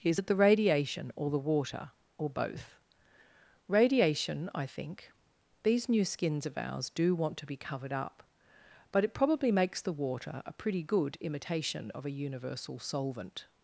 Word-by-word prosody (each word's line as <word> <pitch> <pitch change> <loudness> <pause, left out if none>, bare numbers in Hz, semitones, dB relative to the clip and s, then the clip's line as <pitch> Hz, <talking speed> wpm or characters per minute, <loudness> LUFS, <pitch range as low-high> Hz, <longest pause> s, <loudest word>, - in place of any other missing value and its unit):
"Is 165 +1 +3
it 195 - -1
the 205 - +3
radiation 200 -8 +5
or 145 -1 -2
the 145 0 +1
water? 145 -1 -1 0.3
Or 150 -1 -2
both?" 140 - -6 0.9
"Radiation, 200 - +4
I 145 -4 -3
think. 155 +6 -11 0.5
These 235 +3 +3
new 220 -4 +5
skins 155 -5 -1
of 155 - -6
ours 130 - -4
do 175 +2 +2
want 160 -2 -2
to 150 - -8
be 140 -1 -8
covered 135 -1 -7
up. 135 0 -5 0.7
But 195 0 +4
it 215 +1 0
probably 275 -2 +3
makes 185 -2 +2
the 185 - -3
water 135 -2 -5
a - - -11
pretty 195 -5 -3
good 155 -4 0
imitation 160 0 -4
of - - -11
a 145 - -3
universal 135 -3 -7
solvent." 135 -1 -6
155 Hz, 165 wpm, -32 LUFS, 140-195 Hz, 0.9 s, radiation